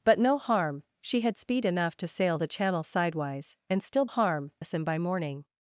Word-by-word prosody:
But 225 -1 +7
no 260 +4 +5
harm; 175 - 0 0.2
she 245 - +1
had 230 -3 0
speed 250 -1 -1
enough 175 -3 +1
to 175 - -4
sail 170 0 +1
the 160 0 -1
Channel 185 0 0
sidewise 155 -5 -2
and 190 +1 +1
still 275 0 +2
harm 175 - 0
us 165 +2 -7
in 160 -2 -1
by 160 0 0
morning. 165 -5 -3
175 Hz, 200 wpm, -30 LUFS, 155-220 Hz, 0.2 s, But